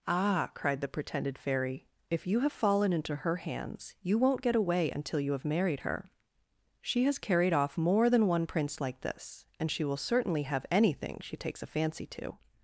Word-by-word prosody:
"Ah!" 185 0 +2
cried 140 -1 -1
the 140 - -1
pretended 140 -2 -4
Fairy, 130 -1 -2 0.2
"if 165 -1 -2
you 200 +6 +2
have 290 +3 +2
fallen 205 -5 +3
into 155 -3 -1
her 165 +2 -1
hands, 60 - -7
you 195 +4 +2
won't 260 +2 +3
get 240 -2 +2
away 175 -7 +2
until 150 +1 -3
you 140 0 -1
have 135 +1 -5
married 155 -1 0
her. - - -4 0.7
She 245 0 +1
has 280 +1 +2
carried 180 -2 +3
off 140 0 +1
more 190 +8 +4
than 240 -3 +6
one 170 -2 +2
Prince 150 -3 -2
like 130 -2 -4
this, - - -8
and 160 0 -1
she 155 - -1
will 140 -1 -1
certainly 180 - +1
have 135 -1 -3
anything 195 -5 +2
she - - -8
takes - - -7
a - - -6
fancy 155 +1 -2
to." - - -9
165 Hz, 200 wpm, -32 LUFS, 145-200 Hz, 0.7 s, than